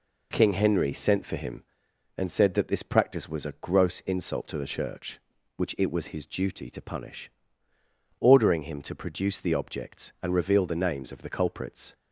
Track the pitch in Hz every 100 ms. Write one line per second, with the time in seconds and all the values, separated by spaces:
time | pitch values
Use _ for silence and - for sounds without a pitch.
0 | _ _ _ - 107 95 107 101 71 69
1 | - 104 - 76 69 - _ _ _ _
2 | _ - 92 - 101 95 90 98 - 113
3 | - 87 - 78 73 - - 92 92 -
4 | - 92 - 67 - 76 69 - 67 50
5 | - - _ _ _ - 90 - 92 85
6 | - 78 - - 95 - 62 - - 73
7 | 55 - - _ _ _ _ _ _ _
8 | _ _ 120 135 107 82 73 73 - 76
9 | 87 - 98 - 87 78 - - 60 -
10 | - _ 90 90 85 101 87 82 90 69
11 | 64 69 73 - 90 - 64 - - -
12 | _